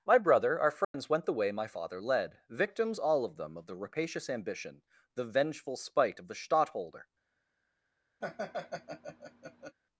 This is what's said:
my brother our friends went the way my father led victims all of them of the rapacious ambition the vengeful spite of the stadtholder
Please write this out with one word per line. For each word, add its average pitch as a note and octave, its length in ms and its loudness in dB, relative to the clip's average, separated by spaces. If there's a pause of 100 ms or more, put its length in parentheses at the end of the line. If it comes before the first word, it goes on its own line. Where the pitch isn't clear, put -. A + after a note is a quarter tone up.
my A3+ 140 6
brother D3 420 6
our D3+ 120 4
friends - 380 -4
went D#3+ 180 2
the F#3 60 0
way G#2 180 2
my G#2+ 160 -4
father F2+ 340 -8
led G#2+ 480 0
victims G3+ 500 -2
all D3 280 2
of E2+ 100 -8
them D#2 220 -8
of E2+ 80 -14
the F#2+ 100 -10
rapacious D#3 540 -6
ambition F#2 520 -8 (340)
the B2 100 -4
vengeful C3+ 500 -2
spite - 440 0
of F2+ 80 -18
the G#2+ 80 -12
stadtholder A2+ 720 -2 (3000)